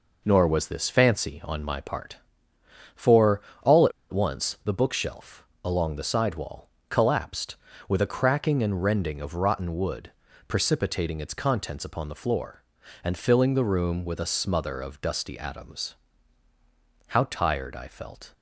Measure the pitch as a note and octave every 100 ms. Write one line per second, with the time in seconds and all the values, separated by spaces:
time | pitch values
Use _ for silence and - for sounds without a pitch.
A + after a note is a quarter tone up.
0 | _ _ G#2+ G2 E2+ D#2+ - - - -
1 | B2+ G#2 D#2+ D2+ - D#2 D2 C#2+ - -
2 | - - _ _ _ _ _ - - -
3 | - A2+ G#2+ G2+ - - - D#3+ D#3 -
4 | _ F#2 F#2 B1+ - - - F#2+ C3 -
5 | - - - - _ _ F2+ F2+ D#2+ D2+
6 | - A#2 A2+ D#2+ C#2 - - _ _ -
7 | A2+ C#3 D#2 - - - _ - - F#2+
8 | G2+ - C3 C#3+ - C#3+ G#2+ F#2+ G2 G#2+
9 | D#2+ C#2+ D2 E2 G2 - F2 E2 F#2 A#1+
10 | - _ _ - _ G2+ - D3+ G2 -
11 | E2 D#2+ D2+ - C#3 A#2+ - D2 - -
12 | D2+ D2 A#2+ G#2+ - - _ _ - -
13 | F2+ F#2 - B2 C3 C3 A#2 F#2 F2 F2
14 | F2 E2 E2+ - - E2+ D2 C2 C2+ C2+
15 | E2 - - A#1+ C#2+ C2 - - - -
16 | _ _ _ _ _ _ _ _ _ _
17 | _ A#2+ C3 - E2 C#2+ C2 B1 B1 -
18 | - - - _